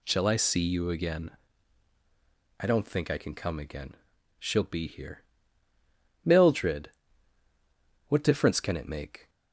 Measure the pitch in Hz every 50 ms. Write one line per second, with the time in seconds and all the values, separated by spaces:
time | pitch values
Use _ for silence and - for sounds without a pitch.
0 | _ - - 95 92 107 110 107 - - - 90 85 87 90 87 87 87 87 80
1 | 87 82 80 80 82 - - _ _ _ _ _ _ _ _ _ _ _ _ _
2 | _ _ _ _ _ _ _ _ _ _ _ _ - 101 117 110 98 - - 95
3 | 80 - 78 73 - 80 73 - - 87 82 76 73 73 - 73 69 69 - -
4 | _ _ _ _ _ _ _ _ - - - 110 - - - 82 85 - - -
5 | 71 73 - - _ _ _ _ _ _ _ _ _ _ _ _ _ _ _ _
6 | _ _ _ _ _ 165 170 185 180 170 139 - - 87 73 76 - - _ _
7 | _ _ _ _ _ _ _ _ _ _ _ _ _ _ _ _ _ _ _ _
8 | _ _ 139 147 - - 139 - - 123 90 - - - 90 78 - - 78 76
9 | 73 - - - - _ _ _ _ _